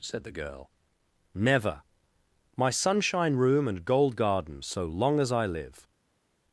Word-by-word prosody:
said - - -7
the - - -14
Girl. 70 -2 -11 0.6
"Never! 110 +1 +1 0.7
My 130 +1 +2
sunshine 185 - +2
room 130 +3 +3
and 95 -6 -6
gold 135 -1 +3
garden 95 -10 -2
so 90 +5 -5
long 125 - 0
as 135 -3 0
I 115 -2 +1
live. 85 -5 -9
120 Hz, 140 wpm, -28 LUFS, 90-135 Hz, 0.7 s, room